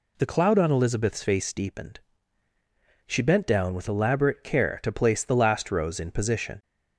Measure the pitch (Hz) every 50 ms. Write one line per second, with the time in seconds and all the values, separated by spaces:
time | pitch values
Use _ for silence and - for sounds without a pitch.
0 | _ _ _ _ 131 - - 160 170 202 220 196 175 156 143 127 127 120 120 110
1 | 113 101 - - - - 98 95 - - - - 98 101 _ - - - - -
2 | _ _ _ _ _ _ _ _ _ _ _ _ _ _ _ _ _ _ _ _
3 | _ - - - 123 131 175 208 196 - 110 98 92 90 92 90 - - 104 101
4 | 104 117 139 135 143 143 139 _ _ - - 139 104 73 - - - 117 98 -
5 | 120 117 107 - - - 139 123 117 110 107 - - - 101 85 78 82 85 -
6 | 82 82 - - 104 110 117 104 - - - 101 _ _ _ _ _ _ _